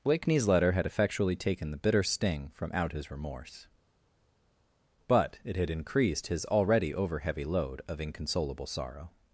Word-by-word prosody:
Blakeney's 150 -3 +3
letter 90 -2 +6
had 90 -1 +1
effectually 100 -3 +1
taken 85 -4 -3
the 75 - -7
bitter 105 +6 +4
sting 80 -7 0
from 85 - -7
out 85 -3 0
his 75 -3 -8
remorse, 70 -3 -11 1.4
but - - +4
it 95 - -6
had 90 -2 -1
increased 80 - 0
his 85 -3 -3
already 105 -6 +3
over 85 -5 -2
heavy 70 - -4
load 75 -5 -2
of 80 -2 -7
inconsolable 75 -1 -4
sorrow. 70 +6 -7
85 Hz, 155 wpm, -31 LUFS, 75-100 Hz, 1.4 s, letter